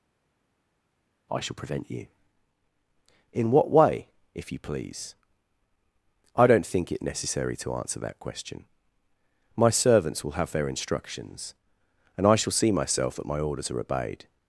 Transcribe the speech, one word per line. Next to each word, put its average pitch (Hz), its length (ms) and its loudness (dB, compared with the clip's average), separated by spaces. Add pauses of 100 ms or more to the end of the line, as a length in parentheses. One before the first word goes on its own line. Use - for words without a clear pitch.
(1300)
"I 60 100 -2
shall - 160 -8
prevent - 340 -8
you." 60 180 -10 (1200)
"In 113 200 0
what - 180 4
way, 127 400 4 (240)
if - 180 -10
you - 60 -8
please?" - 580 -10 (1200)
"I 123 120 8
don't 110 180 6
think 90 260 -2
it - 120 -6
necessary 65 540 -4
to 62 180 -6
answer - 240 -8
that 53 200 -10
question. - 460 -12 (920)
My 117 140 6
servants 107 540 4
will 76 140 -6
have 82 140 -2
their 73 180 -2
instructions; - 840 -8 (640)
and 95 80 0
I 107 100 10
shall - 180 -2
see 110 180 2
myself 69 460 -2
that - 100 -10
my 73 120 -4
orders 73 300 -4
are 62 100 -4
obeyed." 60 480 -6 (200)